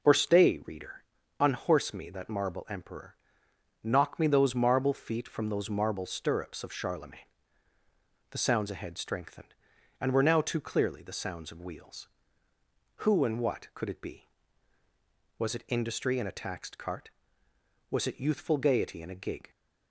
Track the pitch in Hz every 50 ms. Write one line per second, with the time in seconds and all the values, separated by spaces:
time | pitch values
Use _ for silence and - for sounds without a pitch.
0 | _ 147 143 - - - 170 180 180 135 90 73 - - 80 76 - - - -
1 | _ _ _ _ _ _ _ _ 143 143 127 - - - 160 143 - - - 92
2 | 73 69 - 95 - - 107 101 101 95 85 92 - - 104 95 - - 90 78
3 | - 90 _ _ _ _ _ _ _ _ _ _ _ _ _ _ - 113 120 139
4 | 143 - - - 160 151 143 139 139 131 120 123 120 123 127 131 135 139 139 -
5 | - - 113 117 - - - - 110 107 104 101 101 - 104 101 107 110 104 95
6 | 92 - - - - 151 135 95 - - - - - 90 - - - 95 90 80
7 | 73 73 - - - _ _ _ _ _ _ _ _ _ _ _ _ _ _ _
8 | _ _ _ _ _ _ - 127 - - 120 110 104 101 98 - - 87 85 -
9 | - - 107 90 85 - - - - _ _ _ _ _ _ _ _ _ _ _
10 | - 131 127 135 135 156 165 160 151 - - 156 - - - 165 123 92 71 71
11 | 85 - - - - 104 87 82 80 - 85 85 87 90 80 71 - - - -
12 | - _ _ _ _ _ _ _ _ _ _ _ _ _ _ _ _ _ _ -
13 | - 214 214 175 139 117 110 117 120 110 - - - - _ - - 101 90 _
14 | - 87 - - _ _ _ _ _ _ _ _ _ _ _ _ _ _ _ _
15 | _ _ _ _ _ _ _ _ 117 110 113 120 - - 127 120 117 117 - -
16 | - 131 131 127 107 95 - - - 98 92 - - - - - - - 90 -
17 | _ - _ _ _ _ _ _ _ _ _ _ _ _ _ _ _ _ 131 123
18 | - 131 - - 123 147 147 - - - 160 139 123 147 131 117 95 - - 85
19 | 80 87 92 92 - - 80 69 - - _ _ _ _ _ _ _ _